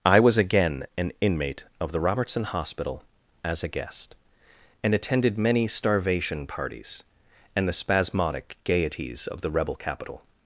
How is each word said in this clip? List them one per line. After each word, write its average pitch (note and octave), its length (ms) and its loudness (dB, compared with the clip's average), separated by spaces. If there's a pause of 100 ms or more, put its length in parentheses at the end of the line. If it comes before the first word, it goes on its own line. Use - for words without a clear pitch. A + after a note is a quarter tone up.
I F#2+ 140 10
was A#2 160 8
again F#2 500 2 (120)
an F2 140 -2 (100)
inmate D2+ 440 0 (140)
of D#2+ 120 -4
the E2 80 -2
Robertson A2 440 -2
Hospital D2 600 -6 (400)
as E2 200 -4
a F#2+ 40 -4
guest, - 480 -10 (680)
and G#2+ 120 4
attended A#2+ 420 0
many A#2 300 2
starvation F2+ 800 0
parties, - 560 -10 (520)
and G2 140 2
the E2+ 40 -2
spasmodic F2+ 920 0
gaieties D2+ 640 -2
of - 140 -10
the D#2+ 100 -4
Rebel D2+ 240 -2
Capital. - 480 -10 (220)